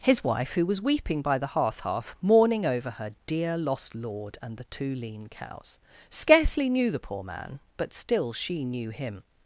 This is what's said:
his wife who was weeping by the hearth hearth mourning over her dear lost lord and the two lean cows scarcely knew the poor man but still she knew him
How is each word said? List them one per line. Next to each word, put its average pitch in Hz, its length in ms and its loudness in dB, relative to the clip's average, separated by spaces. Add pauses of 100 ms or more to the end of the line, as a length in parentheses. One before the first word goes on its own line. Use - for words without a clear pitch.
his - 220 4
wife 123 320 -2
who 170 100 2
was 196 160 -2
weeping 226 400 -2
by 139 160 0
the 135 160 -6
hearth 127 280 -2
hearth 98 420 -6
mourning 220 420 4
over 127 240 -2
her 107 220 -10 (160)
dear 165 280 -2
lost 151 380 -4
lord 104 480 -8
and 113 160 -10
the - 60 -14
two 135 320 -6
lean 107 340 -10
cows - 480 -12 (320)
scarcely 302 600 8
knew 254 200 2
the 151 100 -2
poor 98 240 -8
man 95 360 -10 (180)
but - 160 -4
still 147 400 2
she 160 320 -4
knew 123 240 -6
him 110 340 -10 (220)